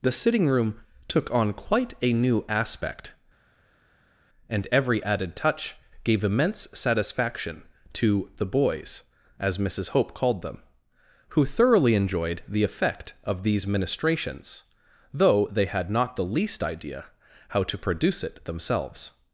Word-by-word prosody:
The 130 - +2
sitting 230 - +4
room 115 -4 +1 0.3
took - - 0
on 110 -4 +2
quite 235 - -1
a 125 -1 +3
new 115 -2 +2
aspect, 105 +1 -2 1.4
and 100 -2 -2
every 125 -5 +3
added 100 -4 -2
touch - - -1 0.3
gave 110 -3 +2
immense 145 - +1
satisfaction 115 -5 0 0.3
to 100 -4 +1
"the 105 - -2
boys," 135 +9 0 0.4
as 100 -1 0
Missus 100 -3 0
Hope - - +1
called - - 0
them, - - -9 0.7
who 150 -3 +4
thoroughly 195 - +5
enjoyed 85 -4 0
the 105 +1 0
effect 105 - -2
of 95 -1 -4
these 105 -2 +1
ministrations, 100 - -2 0.5
though 105 0 +5
they 100 -2 +1
had 90 -3 -3
not 125 +3 0
the 95 - 0
least 195 - -1
idea 80 0 -6 0.4
how - - +1
to - - -4
produce - - 0
it - - -8
themselves. 85 -1 -2
105 Hz, 135 wpm, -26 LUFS, 100-125 Hz, 1.4 s, thoroughly